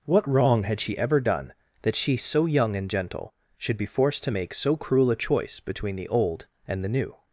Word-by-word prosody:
What 185 +5 +4
wrong 120 -5 +5
had 105 +1 -2
she 105 -2 -2
ever 145 +5 +3
done 70 - -1 0.3
that 110 0 +1
she 135 -4 +2
so 150 +5 +2
young 130 -10 +2
and 95 -1 -4
gentle 95 -2 -4 0.2
should 120 - -2
be 105 - -3
forced 135 +7 +1
to 135 - -1
make 95 -7 -3
so 145 +3 +1
cruel 130 -4 +3
a 115 - +2
choice - - -1
between 100 -2 -6
the 90 - -8
old 100 -9 0 0.2
and 95 0 -4
the 95 - -3
new? 130 +1 -2
115 Hz, 220 wpm, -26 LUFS, 100-135 Hz, 0.3 s, wrong